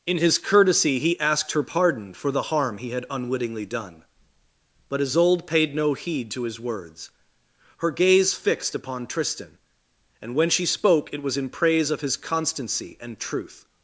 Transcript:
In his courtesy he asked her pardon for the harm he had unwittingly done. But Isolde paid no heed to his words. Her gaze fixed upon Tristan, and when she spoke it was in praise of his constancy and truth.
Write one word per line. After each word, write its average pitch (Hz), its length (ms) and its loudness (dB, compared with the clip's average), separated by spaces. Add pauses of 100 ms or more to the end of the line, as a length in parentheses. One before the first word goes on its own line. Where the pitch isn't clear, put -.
In 180 100 0
his 165 200 4
courtesy 180 600 4
he 160 200 0
asked 151 320 0
her 151 120 0
pardon 131 520 0
for 143 180 -4
the 131 120 0
harm 131 340 0
he 117 140 -6
had 123 180 -4
unwittingly 120 560 -4
done. 95 380 -8 (840)
But 139 140 -2
Isolde 170 440 4
paid 156 300 2
no 151 180 0
heed 135 380 -6
to 123 120 -6
his 113 160 -6
words. 95 520 -8 (680)
Her 165 140 0
gaze 185 420 4
fixed - 420 -2
upon 123 320 -6
Tristan, 101 500 -6 (640)
and 120 140 -8
when 165 140 2
she 175 160 0
spoke 160 480 2
it 143 80 -8
was 139 160 -2
in 135 120 -4
praise 160 420 2
of 147 100 -2
his 139 160 -4
constancy 123 840 -4
and 120 200 -12
truth. - 460 -8 (180)